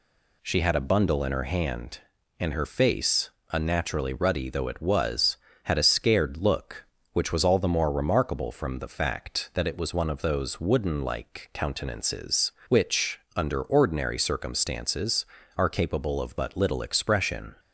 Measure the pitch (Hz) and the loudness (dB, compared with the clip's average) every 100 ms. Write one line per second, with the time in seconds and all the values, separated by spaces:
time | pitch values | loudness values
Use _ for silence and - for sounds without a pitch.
0 | _ _ _ _ - 92 85 76 67 101 | _ _ _ _ -2 0 2 0 2 2
1 | 92 73 67 67 69 90 76 60 58 - | 4 2 0 -2 -2 -2 -2 -4 -8 -14
2 | _ _ _ _ 82 73 71 - 131 52 | _ _ _ _ -4 -2 -4 2 2 2
3 | - - - _ _ 80 80 85 - 80 | -2 -2 -4 _ _ -2 0 0 0 -2
4 | 65 65 92 73 65 69 64 - 85 98 | -2 0 0 0 -2 -4 -4 -2 0 2
5 | 57 58 - - _ _ - 76 - - | 0 0 -2 -2 _ _ -2 2 4 4
6 | 117 107 71 71 101 80 - - - _ | 4 4 2 2 2 2 -4 -18 -18 _
7 | _ 87 80 82 90 92 90 85 78 71 | _ -2 0 2 4 4 4 2 2 2
8 | 73 110 127 67 60 - 71 65 64 - | 2 2 2 -2 -6 -6 -6 -6 -8 -4
9 | 71 55 - - - - 85 - 80 85 | -4 -4 -6 -8 -4 -2 -2 -2 -4 0
10 | 80 71 82 71 65 - 85 127 95 73 | -2 0 0 0 -2 -4 2 2 2 -2
11 | 64 58 - - - - 78 67 67 55 | -2 -4 -8 -18 -16 -4 -4 -2 -6 -4
12 | - - - - - _ - 120 - - | -6 -6 -4 -2 -2 _ 2 2 4 -2
13 | - - _ - 78 69 - 143 120 78 | -2 -8 _ -4 -2 -2 2 2 4 0
14 | 62 60 - 71 64 60 - 58 58 - | -2 -2 -2 -2 -4 -4 -4 -4 -4 -4
15 | 104 - - - - - 92 - 85 80 | -2 -2 -4 -18 -10 -2 0 0 0 0
16 | 73 71 62 - 62 - 95 65 60 - | -2 -2 -2 -4 -6 0 0 0 -2 -2
17 | - 104 - 53 53 - _ | 2 0 0 -6 -10 -18 _